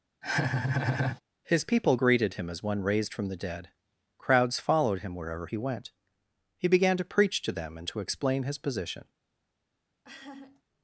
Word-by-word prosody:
His 165 -3 +3
people 235 - +3
greeted 120 -6 +4
him 90 - -6
as 85 -1 -8
one 105 -1 -2
raised 105 +2 0
from 100 -4 -4
the 95 - -6
dead. 85 -1 -8 0.5
Crowds 125 -1 +4
followed 105 -12 +2
him 95 -4 -8
wherever 85 -1 -7
he 110 +6 -6
went. 130 0 -5 0.7
He 180 - +1
began 185 0 +5
to 180 - -2
preach 200 +2 +3
to - - -2
them 80 -2 -8
and 85 +1 -13
to 110 - -4
explain 135 +7 -1
his 140 +2 -4
position. 140 -1 -5
110 Hz, 150 wpm, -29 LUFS, 90-140 Hz, 0.7 s, began